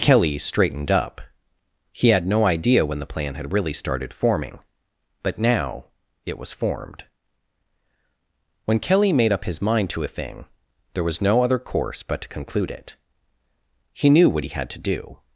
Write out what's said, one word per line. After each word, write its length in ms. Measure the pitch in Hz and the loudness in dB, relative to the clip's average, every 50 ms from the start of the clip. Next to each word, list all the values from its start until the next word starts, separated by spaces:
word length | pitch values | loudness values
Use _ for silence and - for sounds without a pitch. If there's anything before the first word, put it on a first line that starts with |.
Kelly 380 | - - 135 117 90 78 71 71 | 6 6 6 6 6 2 0 -2
straightened 500 | - - - 107 98 78 69 71 73 71 | -2 -2 2 2 0 0 0 -4 -2 0
up. 320 | 95 87 - - _ - - - _ _ _ _ _ _ _ _ _ _ _ _ | 0 0 0 -4 _ -16 -18 -18 _ _ _ _ _ _ _ _ _ _ _ _
He 160 | _ - - 117 | _ 2 4 4
had 160 | 107 95 85 | 4 4 2
no 200 | 92 104 110 110 | 0 2 2 2
idea 400 | 98 85 82 82 85 123 101 80 | 2 2 2 2 2 4 4 2
when 120 | 73 73 | 0 -2
the 80 | 73 71 | -6 -6
plan 300 | - - 78 73 71 69 | -8 -6 -6 -6 -6 -6
had 180 | 71 69 71 90 | -6 -6 -2 -2
really 180 | 104 90 80 | -2 -2 -2
started 420 | 73 - - - 67 64 65 65 - | -4 -4 -4 -4 -4 -4 -6 -10 -6
forming, 460 | - - 120 107 80 69 60 - - _ _ _ _ _ _ _ _ _ _ _ _ | -2 0 0 0 0 -2 -8 -12 -18 _ _ _ _ _ _ _ _ _ _ _ _
but 160 | - 95 - | -6 -6 -4
now 480 | - 110 117 120 98 71 65 52 58 - _ _ _ _ _ _ _ _ | 0 0 0 0 0 -2 -4 -8 -12 -16 _ _ _ _ _ _ _ _
it 140 | 90 76 50 | -10 -8 -8
was 140 | - - - | -8 -8 -6
formed. 500 | _ 117 104 76 - 52 - - - - _ _ _ _ _ _ _ _ _ _ _ _ _ _ _ _ _ _ _ _ _ _ _ _ _ _ _ _ _ _ _ _ | _ -2 -4 -4 -4 -8 -14 -14 -18 -20 _ _ _ _ _ _ _ _ _ _ _ _ _ _ _ _ _ _ _ _ _ _ _ _ _ _ _ _ _ _ _ _
When 140 | - 113 110 | 0 0 0
Kelly 340 | - - 185 196 208 202 170 | 2 2 2 4 4 4 4
made 180 | 131 117 110 | 4 4 2
up 140 | 101 - - | 2 0 -2
his 160 | 98 82 - | -4 -4 -2
mind 300 | 98 107 117 113 101 87 | 0 0 2 0 0 -2
to 100 | - 82 | -2 -4
a 60 | 76 | -6
thing, 380 | 69 - - 71 58 53 53 57 _ _ _ _ _ _ _ _ _ _ | -6 -6 -8 -8 -8 -10 -14 -18 _ _ _ _ _ _ _ _ _ _
there 80 | 92 82 | -2 -2
was 180 | 82 80 - | -2 -2 0
no 220 | 98 98 107 123 123 | 2 2 4 4 4
other 160 | 120 127 123 | 2 0 -2
course 420 | - - - 85 64 53 - - | -2 -4 -2 -2 -2 -2 -6 -10
but 180 | - - 76 - | -6 -6 -6 -6
to 60 | - | -6
conclude 440 | - - 78 71 - - 104 98 - | -10 -8 -10 -10 -4 -2 -2 -2 -2
it. 240 | - - - - - _ _ _ _ _ _ _ _ _ _ _ _ _ _ _ _ _ _ _ _ | -6 -12 -14 -20 -20 _ _ _ _ _ _ _ _ _ _ _ _ _ _ _ _ _ _ _ _
He 160 | - - 143 | 2 4 6
knew 200 | 143 160 180 135 | 8 8 6 6
what 140 | 80 78 69 | 4 0 -4
he 60 | 67 | -4
had 200 | - 71 65 - | -6 -8 -8 -8
to 80 | - - | -10 -6
do. 400 | - 98 90 - - - 64 _ _ _ _ | -2 -2 -2 -2 -6 -14 -18 _ _ _ _